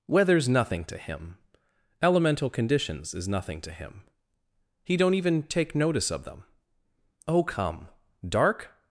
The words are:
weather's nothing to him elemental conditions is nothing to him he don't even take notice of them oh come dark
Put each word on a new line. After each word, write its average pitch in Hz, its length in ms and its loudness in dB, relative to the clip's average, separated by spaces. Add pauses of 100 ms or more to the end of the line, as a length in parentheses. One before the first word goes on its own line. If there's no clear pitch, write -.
weather's 175 420 4
nothing 113 360 2
to 90 120 -12
him 82 400 -10 (640)
elemental 165 460 2
conditions 113 640 -2
is 87 140 -6
nothing 90 340 -4
to 78 100 -14
him 82 320 -14 (800)
he 180 120 0
don't 185 180 4
even 175 280 0
take 156 320 -4
notice 151 360 0
of 71 160 -8
them - 200 -16 (840)
oh 170 160 2
come 82 460 -4 (400)
dark 127 480 0 (140)